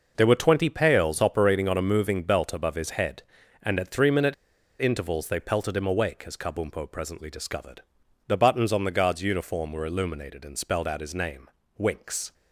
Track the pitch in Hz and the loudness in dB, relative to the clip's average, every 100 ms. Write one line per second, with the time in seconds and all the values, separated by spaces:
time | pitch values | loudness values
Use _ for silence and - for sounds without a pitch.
0 | _ - 113 123 - 156 165 - 160 123 | _ 2 4 6 6 4 2 2 4 6
1 | 80 82 104 - 101 95 95 92 95 107 | 4 2 2 4 4 4 2 0 2 2
2 | 104 95 87 98 78 87 80 78 80 - | 2 -2 0 0 0 -4 -4 -4 -6 -4
3 | 85 - _ _ _ _ 107 95 92 - | -4 -6 _ _ _ _ -2 -2 -2 2
4 | 143 143 143 139 _ _ _ - 131 120 | 2 4 0 -4 _ _ _ -2 0 0
5 | 87 80 - 87 - 107 107 98 95 95 | -2 -4 -2 -6 -2 -2 0 -2 0 0
6 | 104 - - - 85 80 78 82 76 85 | 0 -4 -16 -8 -8 -6 -6 -8 -10 -8
7 | 78 85 76 - - 76 67 62 _ _ | -10 -10 -14 -12 -10 -10 -12 -20 _ _
8 | _ _ - 98 123 127 110 101 98 90 | _ _ -2 4 4 4 0 0 0 2
9 | 90 85 98 92 - 87 78 78 80 92 | 2 2 -2 -2 -4 -6 -6 -6 -4 -2
10 | 90 73 71 69 73 71 - 90 80 76 | -4 -6 -12 -14 -12 -10 -4 -2 -2 -6
11 | 76 90 85 69 - _ _ - 104 - | -8 -6 -6 -8 -20 _ _ -4 -4 -4
12 | - - - _ _ | -10 -10 -10 _ _